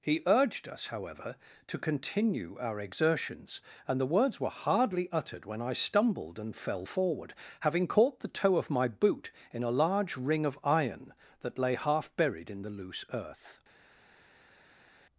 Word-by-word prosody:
He 155 +1 +1
urged 255 +10 +4
us, - - -7
however, - - -8 0.3
to - - -5
continue 190 +8 -1
our 115 -4 -4
exertions, 150 - -1 0.3
and 130 0 +1
the 130 - +2
words 215 - +3
were - - 0
hardly 185 -8 +1
uttered 160 -10 -4
when 110 +2 -6
I 125 +2 -2
stumbled 205 - +1
and 110 0 -7
fell 95 -1 -5
forward, 185 - -2 0.3
having 170 +3 +2
caught 245 +4 +5
the - - -6
toe 195 -3 +3
of - - -1
my 125 -2 +3
boot 165 - +1 0.2
in 120 0 -3
a 120 - 0
large 175 +6 +2
ring 150 +4 +1
of 140 -1 -2
iron 145 -5 +1 0.3
that - - -7
lay 125 -1 +2
half 150 +1 0
buried 80 +1 0
in 100 -1 -9
the 105 - -8
loose 95 -3 -8
earth. - - -9
150 Hz, 160 wpm, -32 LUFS, 120-185 Hz, 0.3 s, caught